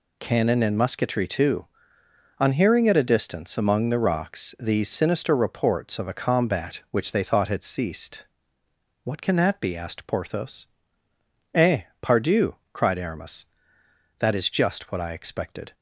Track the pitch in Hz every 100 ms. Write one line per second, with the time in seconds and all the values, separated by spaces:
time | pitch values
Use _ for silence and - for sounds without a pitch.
0 | _ _ - 117 113 120 110 104 123 -
1 | 120 - 92 - 143 98 - _ _ _
2 | _ _ _ _ 139 135 202 240 226 175
3 | 123 113 - 82 80 - 104 104 117 120
4 | 110 80 78 - - - 110 107 101 -
5 | 156 175 - 139 107 - 131 87 - -
6 | 92 - - 127 120 92 80 - _ 104
7 | - 104 92 107 95 98 - - 107 -
8 | - - - _ _ _ _ _ _ _
9 | 123 151 - 180 180 - 98 85 85 -
10 | - 98 87 101 120 - - _ _ _
11 | _ _ _ _ _ 180 170 135 - _
12 | - 120 127 220 131 - _ - 104 90
13 | 87 80 80 - - _ _ _ _ _
14 | _ _ 110 101 - - 110 - - 92
15 | 85 85 - - 82 - 78 _